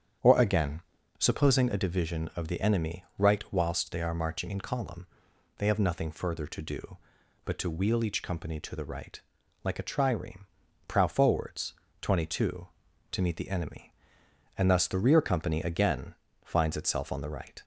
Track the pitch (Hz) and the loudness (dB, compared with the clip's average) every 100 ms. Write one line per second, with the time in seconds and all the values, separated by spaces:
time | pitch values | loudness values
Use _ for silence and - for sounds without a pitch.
0 | _ _ 123 - 110 90 71 78 _ _ | _ _ 6 6 4 2 0 -4 _ _
1 | _ _ - - 143 131 127 101 92 90 | _ _ -2 4 4 4 2 0 0 0
2 | 82 82 80 - 82 87 107 98 80 85 | 0 -2 -4 -4 -4 0 2 2 0 -6
3 | _ - 101 104 - 95 85 85 - 87 | _ 2 2 2 -2 0 0 -2 -6 -4
4 | 85 85 80 - 82 98 - 127 98 - | -2 -2 -4 -4 -6 -6 -4 -6 -6 -10
5 | 92 _ _ _ _ - 104 104 95 82 | -16 _ _ _ _ -4 0 2 2 0
6 | 80 - 90 78 76 - 80 - - 92 | -6 -4 -4 -2 -6 -8 -6 -8 -8 -16
7 | _ _ _ _ - 87 90 80 101 117 | _ _ _ _ -8 -4 -4 0 0 2
8 | 113 - - 85 80 78 - 78 71 69 | 0 -4 -4 -6 -4 -6 -6 -8 -6 -8
9 | - - _ _ _ _ 95 - - - | -10 -18 _ _ _ _ -6 -4 -6 0
10 | 135 107 - - - _ _ _ - 104 | 0 0 -4 -12 -20 _ _ _ -2 2
11 | 90 - 139 92 - - - - _ _ | 2 4 4 4 -2 -10 -12 -12 _ _
12 | - 92 80 - 113 - 90 _ _ _ | 0 2 2 0 0 -2 -12 _ _ _
13 | _ - 90 - 82 92 80 - - _ | _ 0 0 0 -2 -2 -2 -8 -20 _
14 | _ _ _ _ _ - 95 90 - 95 | _ _ _ _ _ 2 4 4 2 2
15 | 113 160 - 87 82 78 87 82 101 64 | 4 4 4 0 0 -2 -2 0 2 0
16 | 71 - _ _ - 85 80 78 - 69 | -6 -14 _ _ -2 2 2 0 -4 -4
17 | 71 71 73 69 - - | -4 -6 -6 -8 -12 -18